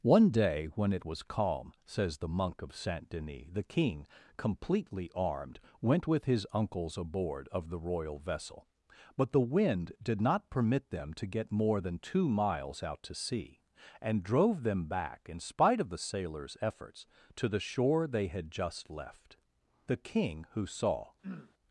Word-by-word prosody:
"One 205 +1 +10
day 100 - +3
when 100 -2 +2
it 90 - -4
was 80 -1 -6
calm," - - -1
says 75 -3 -2
the 90 - -4
monk 90 +1 -1
of - - -11
Saint - - -5
Denis, 75 -1 -9
"the 105 +1 -2
king, 95 - 0 0.3
completely 105 - -1
armed, 90 -1 -2 0.2
went 140 +9 +4
with 155 -3 +3
his 120 -7 +3
uncles 90 -6 -1
aboard 85 -5 -4
of 85 -3 -4
the 90 - -5
royal 80 -3 -4
vessel; 70 - -7 0.5
but 135 - +2
the 140 - +7
wind 120 - +3
did 115 -4 0
not 200 - +3
permit 130 +1 +2
them 80 -3 -6
to 110 - -6
get 110 +3 -3
more 110 0 +3
than 90 -2 -5
two 185 - +1
miles 95 - 0
out - - -6
to - - -10
sea, - - -4 0.4
and 110 -2 +1
drove 165 - +4
them 100 -6 +1
back, 75 - -5
in 85 +1 -9
spite - - +5
of - - 0
the - - -7
sailors' 80 -8 -5
efforts, - - -5 0.3
to - - +1
the - - 0
shore 155 +6 +3
they 110 -9 0
had 85 -3 -7
just 85 0 -5
left. - - -13 0.5
The - - +1
king, 80 +1 -1
who 105 -3 -3
saw - - -1
95 Hz, 170 wpm, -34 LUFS, 85-120 Hz, 0.5 s, One